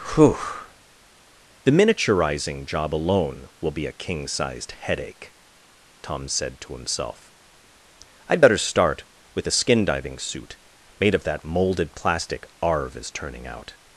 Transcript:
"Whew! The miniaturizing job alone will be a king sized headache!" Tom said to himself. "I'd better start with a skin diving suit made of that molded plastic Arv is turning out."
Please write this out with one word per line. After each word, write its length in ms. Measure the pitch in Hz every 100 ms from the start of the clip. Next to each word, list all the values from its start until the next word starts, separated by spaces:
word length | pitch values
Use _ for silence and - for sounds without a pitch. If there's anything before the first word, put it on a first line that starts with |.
| -
"Whew! 220 | - 143 - - - - - _ _ _ _ _ _ _ _
The 80 | -
miniaturizing 920 | 156 220 214 - 95 78 73 - 69
job 300 | 69 82 76
alone 540 | 78 82 98 76 - 67 -
will 120 | 80
be 140 | 76
a 60 | 71
king 380 | - - 82 69
sized 440 | - 69 62 -
headache!" 640 | - - - - - - _ _ _ _ _ - _
Tom 240 | - 71 67
said 320 | - 65 65
to 120 | -
himself. 560 | 64 64 - 60 - - - - - _ _ _ _ - - -
"I'd 140 | 180
better 180 | 139 101
start 460 | - - 85 67 - _ -
with 140 | - 85
a 40 |
skin 320 | - - 117
diving 340 | 90 69 67 65
suit 380 | - 65 62 - - _ - -
made 140 | 101
of 100 | 92
that 200 | 80 76
molded 520 | 78 87 95 90 82 -
plastic 500 | 95 85 - 69 - -
Arv 340 | 85 78 65 62
is 140 | -
turning 360 | - 73 62 62
out." 280 | 60 - - _